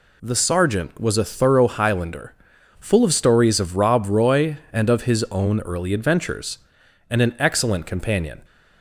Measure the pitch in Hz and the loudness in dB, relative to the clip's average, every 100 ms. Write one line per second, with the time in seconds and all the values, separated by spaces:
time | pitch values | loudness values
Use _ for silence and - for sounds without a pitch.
0 | _ _ 113 123 - 170 170 101 78 - | _ _ -6 -2 0 2 2 0 -6 -4
1 | 113 107 104 - 135 131 120 - 107 95 | 0 0 -2 0 4 4 4 2 0 0
2 | 82 73 - _ _ _ _ _ - 208 | -6 -10 -16 _ _ _ _ _ 0 2
3 | 226 - 127 117 117 107 87 90 107 120 | 2 2 4 4 4 2 -2 0 2 2
4 | 98 104 117 139 156 147 - 110 107 117 | 2 0 2 2 -2 -6 -8 -2 0 0
5 | 123 113 117 95 98 107 - 87 92 104 | 0 -2 -2 -2 0 -2 -4 -6 -4 -2
6 | 131 175 - 52 - - _ _ _ _ | 0 -2 -2 -10 -10 -14 _ _ _ _
7 | _ 120 117 - 147 - 123 92 78 92 | _ 0 0 2 -2 0 -2 -4 -4 -6
8 | 113 101 78 57 - _ _ _ | -4 -4 -4 -12 -20 _ _ _